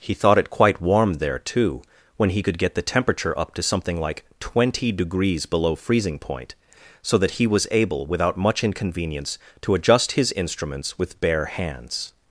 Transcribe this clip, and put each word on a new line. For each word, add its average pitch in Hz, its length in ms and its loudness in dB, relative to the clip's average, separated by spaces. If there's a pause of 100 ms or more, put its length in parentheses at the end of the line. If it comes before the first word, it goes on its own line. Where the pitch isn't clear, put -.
He 101 140 -4
thought 104 240 6
it 87 100 -2
quite 104 320 4
warm 92 380 2
there, 69 180 -2
too, 90 460 -2 (340)
when 98 140 2
he 101 100 -2
could 90 160 0
get 90 160 0
the 90 80 -2
temperature - 560 0
up 82 160 -4
to 92 80 -6
something 90 380 -2
like 78 260 -4 (140)
twenty 120 520 0
degrees 92 540 -2
below 82 300 0
freezing 98 420 0
point, 64 380 -10 (480)
so - 160 2
that 92 180 0
he 120 80 4
was 104 240 2
able 92 380 0
without 85 280 0
much 101 280 0
inconvenience 85 720 -4 (240)
to 101 140 2
adjust 113 380 4
his 131 180 0
instruments 76 680 -6
with - 240 -4
bare 80 240 2
hands. 67 680 -8 (160)